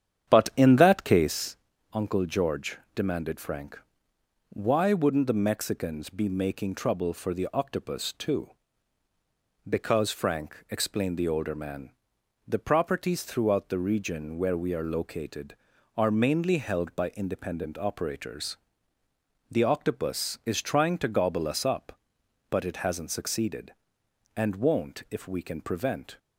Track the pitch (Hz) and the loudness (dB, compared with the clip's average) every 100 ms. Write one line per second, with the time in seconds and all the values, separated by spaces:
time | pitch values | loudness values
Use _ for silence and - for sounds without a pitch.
0 | _ _ _ 113 - - 131 127 175 196 | _ _ _ 8 8 6 8 10 8 6
1 | - 95 76 - - - _ _ _ 110 | 4 4 4 0 -8 -12 _ _ _ -6
2 | 104 101 90 98 85 73 - - _ - | -2 0 0 0 0 -2 -6 -12 _ -4
3 | 98 87 80 78 - 73 71 - _ _ | -2 -2 -4 -6 -6 -8 -8 -18 _ _
4 | _ _ _ _ _ - 101 147 196 202 | _ _ _ _ _ -4 0 2 2 4
5 | 147 139 127 110 104 107 - 101 85 78 | 4 2 2 2 0 0 -4 -4 -4 -6
6 | 76 92 104 92 95 - 98 92 127 92 | -10 -4 -2 0 -2 -2 -6 -2 -2 -2
7 | 87 85 92 90 92 131 - - - 69 | -2 -4 -6 -4 -4 -4 -4 -8 -8 -8
8 | - - - 127 - _ _ _ _ _ | -8 -8 -4 -4 -4 _ _ _ _ _
9 | _ _ _ _ _ _ - 104 - 113 | _ _ _ _ _ _ -4 -4 2 2
10 | 107 - 101 80 76 - _ 101 - 104 | 2 0 -2 -2 -6 -16 _ -6 -4 -2
11 | 92 85 85 80 80 76 73 71 67 _ | -2 0 0 0 -2 -6 -8 -10 -14 _
12 | _ _ _ _ - - - 156 170 180 | _ _ _ _ -4 -4 2 2 2 -2
13 | 180 175 - - 107 101 - 92 92 107 | 0 -4 -2 0 2 2 0 -2 0 0
14 | 98 82 76 82 92 87 90 85 80 82 | -2 -6 -6 -2 0 0 -2 -2 -2 -2
15 | 82 85 76 76 71 - _ _ _ - | -4 -8 -8 -10 -14 -18 _ _ _ 0
16 | 110 107 123 160 175 175 117 90 87 - | 2 4 4 2 2 0 0 -2 -2 -2
17 | 90 104 95 92 92 85 78 78 101 - | -4 -4 -6 -6 -6 -6 -8 -4 -6 -4
18 | 80 69 62 67 - - _ _ _ _ | -6 -6 -10 -10 -10 -10 _ _ _ _
19 | _ _ _ _ _ 113 117 147 - - | _ _ _ _ _ 2 2 2 0 -2
20 | 73 - - - - 107 - 143 160 175 | -4 -4 -8 -6 -4 -4 0 2 2 0
21 | 127 104 90 85 78 - 135 107 - - | 0 2 2 2 -2 -2 -2 -2 -8 -20
22 | _ _ _ _ _ 98 90 82 92 87 | _ _ _ _ _ -2 -2 -4 -4 -4
23 | 80 - - - 110 62 - _ _ _ | -6 -8 -4 -2 -2 -4 -14 _ _ _
24 | _ _ _ - 110 95 135 139 71 - | _ _ _ -2 -2 2 0 0 -4 -12
25 | - 107 - 92 - 80 - 90 131 87 | -12 -10 -6 -6 -6 -10 -6 -4 -2 -4
26 | - - _ | -10 -20 _